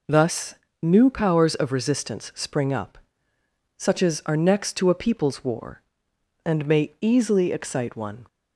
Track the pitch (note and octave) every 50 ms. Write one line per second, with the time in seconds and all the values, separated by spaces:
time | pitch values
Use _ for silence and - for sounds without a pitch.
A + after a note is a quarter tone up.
0 | _ - C#3+ D#3 D#3 F3 - - - - - _ _ _ _ _ - E3 F3 G#3+
1 | B3+ C4+ - - A3 F#3+ E3+ E3 E3 D#3+ - - E3 B2+ C3 C3 A2+ D3 C#3+ -
2 | - - A2+ G2+ - - _ - - - - D3+ C3+ C3+ C3+ A#2 F#2+ - _ -
3 | _ _ _ _ _ _ _ _ _ _ _ _ _ _ _ _ - G3 F#3+ -
4 | F#3+ F3 D3+ - _ - D3+ D#3 E3 F#3 G3+ G#3 - - - - F#3+ F3+ F3 F3
5 | - A#3 A3+ - D3+ C#3 - - - C3 A2+ - - - - _ _ _ _ _
6 | _ _ _ _ _ _ _ _ _ E3+ D#3+ D#3 C#3+ C#3+ D#3 D3+ D3+ - _ _
7 | - A3 A#3+ B3+ A3+ G#3 G#3+ F#3+ F3+ F3 - D#3+ - - - C#3 A#2+ A#2 - A2+
8 | G#2+ G#2 G#2 A#2 A2 _ _ _ _ _ _